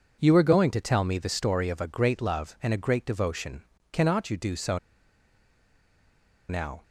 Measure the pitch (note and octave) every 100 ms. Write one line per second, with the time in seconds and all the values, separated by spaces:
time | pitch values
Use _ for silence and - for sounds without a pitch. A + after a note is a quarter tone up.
0 | _ _ D3+ E3 D3+ F3 F3+ A2 - A2
1 | F#2 F#2 F2 - A2+ F#2 F2+ F2 E2+ -
2 | A#2+ A#2+ G#2+ D#2+ D2+ - B2 G#2+ F#2+ B2
3 | - G2+ F#2 D#2+ D2+ C2+ _ _ _ -
4 | D#3+ G3 - G2+ G#2+ F2 - F2+ _ _
5 | _ _ _ _ _ _ _ _ _ _
6 | _ _ _ _ - F2 D2+ - _